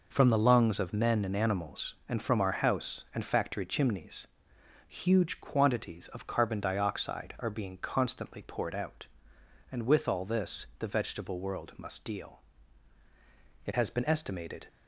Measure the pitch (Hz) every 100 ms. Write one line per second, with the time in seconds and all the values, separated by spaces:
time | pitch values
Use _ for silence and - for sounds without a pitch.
0 | _ - 127 113 113 123 113 101 90 104
1 | 117 113 98 98 110 98 80 - - -
2 | - 120 - 113 95 - 131 95 - -
3 | - 123 - 117 101 - 90 - 135 98
4 | - - - _ _ - - - _ -
5 | 175 185 170 - - 139 139 120 - 85
6 | - - - - 113 107 98 98 101 -
7 | - 90 - - 117 107 95 92 - -
8 | 127 - 101 - - - 85 95 90 -
9 | - - - - - - - 123 117 151
10 | - 92 95 113 90 - - - 104 110
11 | 104 - 95 90 95 92 82 - 92 -
12 | - 104 80 - - - - - - -
13 | - _ - - - - - 113 113 -
14 | - 151 - 92 82 82 - _